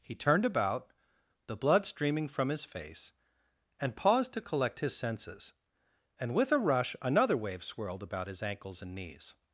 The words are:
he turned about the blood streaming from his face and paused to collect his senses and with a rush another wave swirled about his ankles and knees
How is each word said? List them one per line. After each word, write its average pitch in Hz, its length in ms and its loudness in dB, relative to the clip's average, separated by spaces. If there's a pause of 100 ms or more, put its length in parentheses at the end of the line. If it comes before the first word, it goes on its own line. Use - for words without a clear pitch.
he - 140 -10
turned 170 300 4
about 113 460 2 (560)
the 110 100 -4
blood 175 280 4
streaming 151 420 -2
from 135 220 0
his 151 140 -4
face - 500 -12 (680)
and 131 160 -4
paused 233 380 4
to 220 80 -6
collect 135 380 -2
his 143 160 0
senses - 580 -6 (680)
and 120 140 -4
with 247 180 2
a 302 60 4
rush 143 440 2
another 180 360 4
wave 98 260 -4
swirled 95 400 -6
about 92 240 -4
his 98 160 -8
ankles 101 400 -6
and 92 120 -8
knees 85 400 -10 (200)